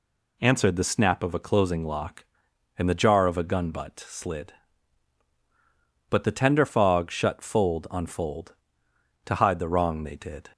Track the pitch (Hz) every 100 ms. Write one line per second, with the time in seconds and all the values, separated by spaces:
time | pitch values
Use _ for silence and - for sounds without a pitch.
0 | _ _ _ _ 120 131 98 90 90 -
1 | 98 85 90 85 - 104 92 85 80 73
2 | 76 - _ _ _ _ _ - 90 85
3 | 113 101 92 85 87 95 87 76 73 -
4 | - - 90 80 - _ _ _ _ _
5 | _ _ _ _ _ _ _ _ _ _
6 | _ 104 107 - 135 147 139 117 98 87
7 | 85 - 107 - - 110 92 82 - 92
8 | 82 - 80 73 82 _ _ _ _ _
9 | _ _ - 107 107 87 82 87 85 80
10 | 78 71 - 76 -